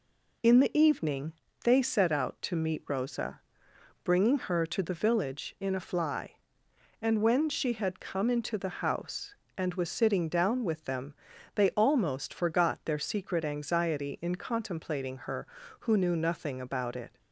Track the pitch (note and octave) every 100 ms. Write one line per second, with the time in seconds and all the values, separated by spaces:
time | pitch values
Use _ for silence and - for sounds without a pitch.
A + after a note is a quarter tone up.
0 | _ _ _ _ A#3 A#3+ C#4 D4 D#4 -
1 | D#3 C#3 D3+ - _ _ A#3+ C4 B3+ -
2 | F3 D3 C3 - - E3 D#3+ D#3 - C#3
3 | C3+ - - - _ _ _ - - _
4 | - F3+ G#3+ C4+ - F3 E3 - E3+ E3+
5 | G#3+ A#3 C#3 C3 - - G3 F#3+ - F3
6 | D#3 A#2 - _ _ _ _ _ _ _
7 | A3+ A3 A3 B3+ D#4 - B3+ A#3 G3 -
8 | - F#3+ A#3 A#3+ - G3 - - D#3+ B2+
9 | - - - - _ - F#3 F3 E3+ -
10 | A3 G3 E3 E3+ F#3 B3+ G#3+ D#3 - C3
11 | C#3 - - - - - G3+ - A3+ D4+
12 | E3+ C3+ - - F3 D#3+ E3+ - - D3+
13 | - G#3 - E3+ D#3 D3 D3 E3+ E3+ D3
14 | C#3 - F3 F3+ - A#3 A3 E3 - C#3+
15 | C3 C3 - C3+ C3+ - - - - G#3+
16 | F3+ E3+ D#3+ E3+ D#3 C3 C3 C3 B2 B2+
17 | A2+ _ _